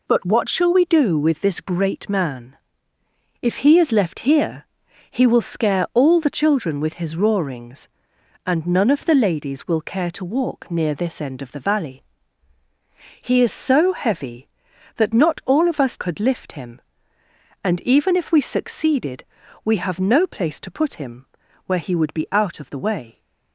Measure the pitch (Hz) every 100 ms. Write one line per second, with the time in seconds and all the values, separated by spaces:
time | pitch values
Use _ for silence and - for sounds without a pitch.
0 | _ 233 175 226 240 - 349 359 349 320
1 | 240 156 151 160 196 - - 180 196 -
2 | - 202 165 131 120 _ _ _ _ _
3 | _ _ _ _ 240 - 285 339 330 214
4 | 180 - 254 311 131 131 _ _ _ _
5 | _ - 247 233 - - 208 190 180 240
6 | 294 349 302 - 311 277 175 147 156 -
7 | 165 160 214 208 143 123 120 123 - _
8 | _ _ _ _ - 165 165 180 208 285
9 | - 285 214 156 139 135 - 160 - 190
10 | 175 - 175 240 214 - - 170 156 143
11 | - - 143 131 131 143 190 208 151 127
12 | _ _ _ _ _ _ _ _ _ _
13 | - - - 254 247 - - 262 370 370
14 | 254 180 127 120 _ _ _ _ - -
15 | 208 226 320 - - 277 349 302 262 -
16 | - 160 220 254 - 156 120 117 _ _
17 | _ _ _ _ _ _ - 180 - 269
18 | 370 359 - 311 - 202 - - 311 285
19 | 139 127 - _ - - - 208 185 175
20 | 190 254 370 - 165 - - - 311 -
21 | 127 117 _ _ _ _ - 185 - 175
22 | 156 - 160 202 196 - - 135 190 190
23 | 113 _ _ _ _